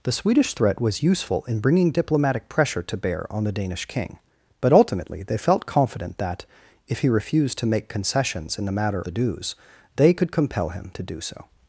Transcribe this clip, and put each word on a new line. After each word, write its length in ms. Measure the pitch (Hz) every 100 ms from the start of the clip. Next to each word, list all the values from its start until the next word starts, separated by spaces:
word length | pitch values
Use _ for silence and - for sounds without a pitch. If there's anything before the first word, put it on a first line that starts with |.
The 80 | -
Swedish 420 | - 196 254 269
threat 280 | - 107 98
was 220 | 117 -
useful 400 | 156 190 - 87 -
in 120 | 110
bringing 320 | 120 175 175
diplomatic 580 | 170 - 151 143 120 _
pressure 320 | - 143 -
to 160 | 87 95
bear 340 | 95 82 85
on 120 | 107
the 80 | 107
Danish 340 | 104 95 87
king, 320 | - - 95 - _ _ _ _
but 140 | 127
ultimately 480 | 165 - 92 - 80
they 140 | 98 113
felt 280 | - 190
confident 520 | - 147 131 - 90 -
that, 280 | 95 87 - - - _ -
if 120 | 120
he 100 | 139
refused 480 | 110 - 156 139 -
to 60 |
make 220 | 117 107 -
concessions 720 | 107 95 135 131 87 78 -
in 80 |
the 60 | 98
matter 300 | 101 107 98
the 80 | 87
dues, 440 | 92 123 80 - - - - _ -
they 160 | 151
could 180 | 175 175
compel 380 | - 143 - 82
him 240 | 82 92
to 100 | -
do 180 | 92 82
so. 260 | - - - _